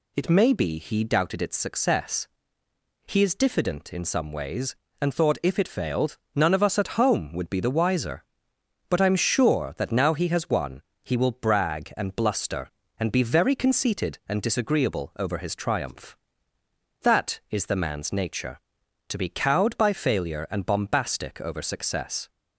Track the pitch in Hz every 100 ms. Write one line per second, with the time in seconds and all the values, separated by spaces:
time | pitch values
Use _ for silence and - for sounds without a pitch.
0 | _ - - 175 247 226 90 80 - 107
1 | 110 101 92 85 - - - - - 117
2 | - - - _ _ _ _ _ _ _
3 | - 196 196 - 262 - 110 76 - 87
4 | 87 87 76 76 71 92 131 - _ _
5 | 143 - 156 147 175 190 180 - 80 73
6 | 151 - _ 139 160 185 202 - 196 -
7 | 262 156 73 85 87 95 113 143 175 185
8 | 92 65 _ _ _ _ _ _ _ 185
9 | 190 190 - - 247 104 69 - 95 117
10 | 143 147 175 170 - 104 73 65 _ _
11 | - 123 127 117 110 104 87 78 80 -
12 | 98 - 110 - - 76 65 _ _ _
13 | 113 127 117 151 202 277 262 254 247 208
14 | 87 - - 104 113 123 113 151 120 80
15 | 71 - 92 85 85 - - 104 67 62
16 | - - _ _ _ _ _ _ _ _
17 | 240 180 - - _ 104 - 95 80 73
18 | 76 98 90 - 62 65 _ _ _ _
19 | _ 95 90 - 139 147 214 - 214 196
20 | 139 104 85 76 - 104 92 104 101 143
21 | - - 67 - 80 78 - 98 - 80
22 | 67 - - _ _